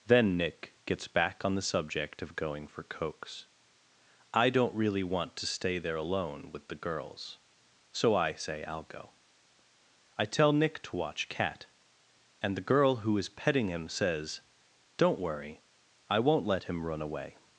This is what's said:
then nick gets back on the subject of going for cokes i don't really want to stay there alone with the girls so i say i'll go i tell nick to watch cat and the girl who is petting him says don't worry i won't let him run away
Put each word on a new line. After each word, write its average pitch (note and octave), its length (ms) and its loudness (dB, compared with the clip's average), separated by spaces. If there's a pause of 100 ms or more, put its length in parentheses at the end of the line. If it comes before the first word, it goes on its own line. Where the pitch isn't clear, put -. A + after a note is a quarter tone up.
then A2 300 6
nick - 500 -4
gets - 220 -4
back F2 380 0
on G2 100 2
the G2 60 -2
subject D#2 600 -4
of E2 140 -10
going D2 320 -6
for - 160 -14
cokes - 640 -8 (880)
i A#2+ 160 6
don't B2+ 240 4
really G#2 300 2
want F2 340 -2
to - 80 -6
stay F#2 320 -2
there E2 180 -2
alone D#2+ 560 -4
with - 180 -14
the E2+ 60 -8
girls - 640 -8 (540)
so A2+ 240 4
i E2 180 2
say D#2 300 -6
i'll D#2+ 220 -8
go - 260 -16 (1040)
i A2 80 2
tell D3 280 4
nick D3+ 320 2
to - 120 -8
watch D#2 320 -4
cat - 380 -4 (760)
and G2 160 -2
the F#2+ 140 -8
girl C3+ 260 6
who G#2 220 0
is F#2+ 100 -2
petting C#3 400 0
him E2+ 200 -4
says D#2+ 520 -2 (560)
don't E3+ 240 4
worry D2+ 400 -6 (480)
i G#2 100 2
won't B2+ 280 4
let F#2+ 180 2
him E2+ 220 -4
run D#2 160 -4
away D2+ 340 -8 (220)